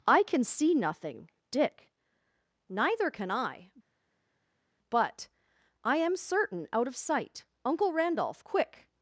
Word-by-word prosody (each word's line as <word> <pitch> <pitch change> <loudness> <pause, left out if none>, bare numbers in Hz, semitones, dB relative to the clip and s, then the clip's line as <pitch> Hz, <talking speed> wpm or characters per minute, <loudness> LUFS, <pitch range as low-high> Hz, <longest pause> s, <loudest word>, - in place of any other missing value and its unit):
"I 380 - +9
can 330 -10 +2
see 305 +8 +3
nothing, 305 - -2 0.2
Dick." - - 0 0.8
"Neither 420 -7 +1
can 195 -6 -7
I; 190 -1 -3 1.2
but - - 0 0.5
I 270 - +3
am 330 +3 +2
certain 370 - -1
Out 235 +3 +2
of 265 - -10
sight, 290 -5 -3 0.2
Uncle 330 +8 +1
Randolph, 325 +1 0
quick!" 395 - -2
320 Hz, 120 wpm, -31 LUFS, 245-365 Hz, 1.2 s, I